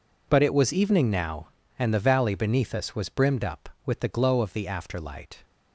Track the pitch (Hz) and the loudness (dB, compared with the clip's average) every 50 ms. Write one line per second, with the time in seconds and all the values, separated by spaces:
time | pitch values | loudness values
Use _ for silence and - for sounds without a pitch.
0 | _ _ _ _ _ _ 151 139 143 143 - 143 135 - 139 180 202 196 208 180 | _ _ _ _ _ _ 4 4 4 4 4 2 2 2 2 0 2 4 4 4
1 | 131 110 101 90 85 80 80 78 80 _ _ _ _ _ _ - 131 113 110 104 | 4 2 0 0 -2 -4 -6 -10 -12 _ _ _ _ _ _ -2 0 0 0 2
2 | 101 131 131 135 123 110 101 90 110 104 113 135 113 - - 107 - - - 110 | 2 2 2 4 2 0 0 -2 -2 0 0 0 -2 -2 -6 -8 -8 -6 -6 -6
3 | 95 - _ - 135 143 139 113 101 87 - _ _ - - _ _ - 123 _ | -6 -4 _ 0 0 2 0 -2 -4 -6 -6 _ _ -20 -20 _ _ -6 -4 _
4 | - 104 - 120 127 131 131 123 110 95 - 110 101 87 95 87 - - - 90 | -4 -6 -2 0 0 2 2 0 -2 -2 -4 -6 -6 -4 -6 -8 -8 -8 -10 -10
5 | 78 73 71 71 73 _ - - - _ _ _ _ _ | -10 -10 -12 -14 -16 _ -20 -20 -20 _ _ _ _ _